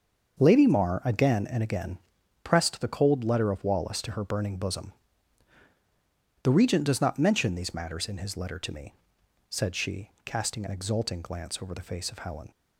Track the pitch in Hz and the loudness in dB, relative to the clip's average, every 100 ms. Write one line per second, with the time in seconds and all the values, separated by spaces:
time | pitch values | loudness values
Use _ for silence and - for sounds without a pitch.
0 | _ _ _ - 139 254 277 104 90 90 | _ _ _ 4 6 8 8 6 2 0
1 | 127 107 135 110 101 123 110 98 85 92 | 0 2 4 2 0 -2 -2 -4 -6 -10
2 | _ _ _ _ - 170 - - 123 - | _ _ _ _ 2 2 2 -4 -8 2
3 | 143 139 113 117 107 95 101 95 80 - | 4 4 2 2 2 0 0 0 -2 -6
4 | - - 101 104 104 92 98 87 95 - | -6 -6 -4 -2 -2 -4 -4 -4 -10 -18
5 | _ _ _ _ _ _ _ _ _ _ | _ _ _ _ _ _ _ _ _ _
6 | _ _ _ _ 131 147 247 175 143 131 | _ _ _ _ 4 6 6 4 2 2
7 | 139 - 175 214 107 87 87 85 82 82 | 0 2 2 2 0 -2 -6 -8 -8 -8
8 | - 98 98 90 90 87 - 82 - _ | -6 -6 -6 -6 -6 -6 -8 -10 -14 _
9 | _ _ _ _ _ - 98 - - 92 | _ _ _ _ _ -4 -4 -2 -6 -6
10 | 104 _ - 113 - 113 98 95 98 110 | -12 _ -8 -4 -4 -6 -8 -6 -2 -2
11 | 107 87 82 87 82 - 95 87 - 90 | -2 -6 -8 -10 -8 -10 -8 -10 -8 -8
12 | - - 92 76 65 _ _ | -8 -10 -12 -12 -14 _ _